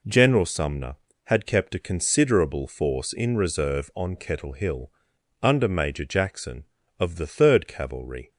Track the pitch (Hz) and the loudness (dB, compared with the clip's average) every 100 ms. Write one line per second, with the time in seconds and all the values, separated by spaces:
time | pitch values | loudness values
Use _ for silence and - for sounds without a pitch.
0 | - 123 127 120 87 - 76 71 64 65 | 2 6 6 6 2 -2 -4 -4 -8 -12
1 | _ _ - 113 - 104 - 95 - 90 | _ _ 0 0 2 0 0 -8 -4 -4
2 | - - 143 107 78 71 65 - 76 65 | 0 2 4 4 4 -2 -8 -2 -2 -2
3 | - - 120 117 90 - 71 69 69 - | -6 -4 -2 0 0 0 -2 -2 -4 -6
4 | 90 90 - 78 71 69 98 67 - _ | -6 -6 -6 -6 -6 -6 -4 -4 -10 _
5 | _ _ _ _ 117 143 117 90 73 71 | _ _ _ _ 0 2 0 0 -2 -4
6 | 71 95 95 - - 60 - _ _ _ | -2 -2 -2 -6 -14 -14 -16 _ _ _
7 | 90 85 76 - 151 120 - - 69 64 | -4 -4 -10 4 4 4 0 -10 -8 -8
8 | 64 64 60 | -10 -12 -14